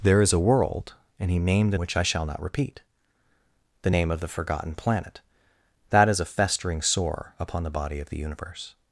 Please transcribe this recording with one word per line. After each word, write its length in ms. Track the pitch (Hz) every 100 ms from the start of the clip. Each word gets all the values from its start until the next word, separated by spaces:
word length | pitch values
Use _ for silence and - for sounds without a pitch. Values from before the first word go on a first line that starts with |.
"There 180 | 98 98
is 120 | 101
a 60 | 87
world" 560 | 92 131 90 - - - _ _
and 100 | 90
he 80 | 87
named 380 | 87 98 107
a 40 | 98
which 180 | 87
I 60 | 90
shall 240 | 87 85
not 160 | 78 71
repeat, 400 | 80 - 135 - _ _ _ _ _ _ _ _ _ _
the 80 | 92
name 200 | 90 85
of 120 | 82
the 60 | 80
Forgotten 460 | - 80 78 82 78
Planet 440 | - 107 - - _ _ _ _ _ _ _
"that 180 | 104 107
is 140 | 95
a 40 | 85
festering 540 | - 98 - 90 80
sore 540 | - - 85 - - _
upon 260 | - 87
the 120 | 80 76
body 240 | 73 73
of 80 | 73
the 100 | 76
Universe. 580 | 76 76 85 82 - _ _